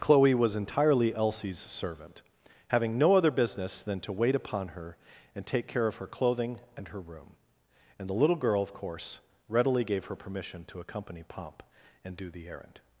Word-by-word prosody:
Chloe 135 -3 +7
was 120 -4 +3
entirely 120 +2 +3
Elsie's 110 -4 -2
servant, - - -8 0.5
having 115 -1 +1
no 160 +8 +7
other 185 -5 +7
business 100 -8 -1
than 100 -3 -4
to 100 - -7
wait 115 +7 +2
upon 100 -8 -4
her 85 0 -13 0.4
and 100 - -9
take 120 +3 -2
care 120 -2 0
of 110 - -2
her 95 - -9
clothing 120 0 -1 0.2
and 100 - -12
her 90 +5 -10
room; 80 -4 -16 0.6
and 95 - -8
the - - -2
little 150 - +4
girl, 105 -11 +1
of 100 - -11
course, 85 -4 -9 0.3
readily 125 +2 +3
gave 100 -4 -3
her - - -8
permission 95 -3 -10
to 90 - -13
accompany 90 -2 -10
Pomp - - -13 0.4
and 95 -1 -11
do 95 -3 -10
the 85 -1 -14
errand. - - -15
105 Hz, 185 wpm, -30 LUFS, 95-120 Hz, 0.6 s, Chloe